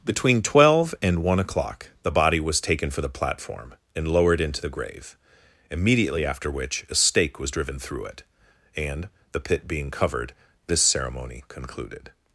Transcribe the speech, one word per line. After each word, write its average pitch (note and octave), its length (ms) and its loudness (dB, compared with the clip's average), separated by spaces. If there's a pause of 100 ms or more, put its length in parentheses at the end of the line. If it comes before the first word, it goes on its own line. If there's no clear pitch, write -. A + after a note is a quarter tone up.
Between A#2+ 380 2
twelve D#3 600 6
and F2 220 2
one F#2 160 4
o'clock - 520 -4 (100)
the F2 100 -2
body D#2+ 280 4
was D#2+ 200 -2
taken D#2 300 -2
for C#2 120 -4
the C#2 80 -6
platform, - 680 -8 (200)
and D#2 120 -4
lowered E2+ 340 4
into D2+ 200 -4
the D#2 100 -8
grave, - 480 -12 (520)
immediately E2 560 2
after C#2+ 240 -4
which C2+ 400 -6
a - 60 -8
stake - 420 2
was C#2 140 -4
driven C#2+ 300 -4
through A#1 260 -8
it; - 180 -16 (520)
and, D2+ 340 -6 (220)
the - 80 -6
pit - 280 -2
being D2 220 -4
covered, C2+ 440 -2 (320)
this E2+ 160 2
ceremony B1+ 680 -2
concluded. - 640 -12 (240)